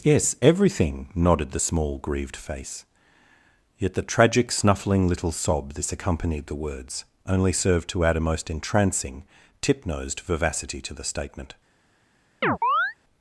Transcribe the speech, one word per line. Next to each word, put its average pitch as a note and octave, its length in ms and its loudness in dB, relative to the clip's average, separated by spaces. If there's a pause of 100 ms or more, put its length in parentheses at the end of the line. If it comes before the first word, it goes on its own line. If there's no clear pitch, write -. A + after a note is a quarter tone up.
"Yes, D3 380 2
everything," A2+ 720 4
nodded E2+ 380 4
the F2 80 -6
small D2+ 400 -2
grieved C#2 400 -6
face. - 480 -12 (920)
Yet F#2 180 -2
the G2 60 -2
tragic, A#2 520 4
snuffling G2 560 4
little F2 240 -2
sob C#2+ 400 -2
this - 180 -6
accompanied D#2+ 560 -4
the - 80 -8
words C#2+ 480 -10 (240)
only F#2+ 260 2
served F2 360 2
to F2 160 0
add E2 100 4
a D#2+ 60 0
most D#2+ 280 -2
entrancing, D#2+ 760 -2 (360)
tip C3+ 240 0
nosed C#2 360 -6
vivacity D2+ 600 -4
to - 100 -14
the D2+ 100 -14
statement. - 520 -10 (1700)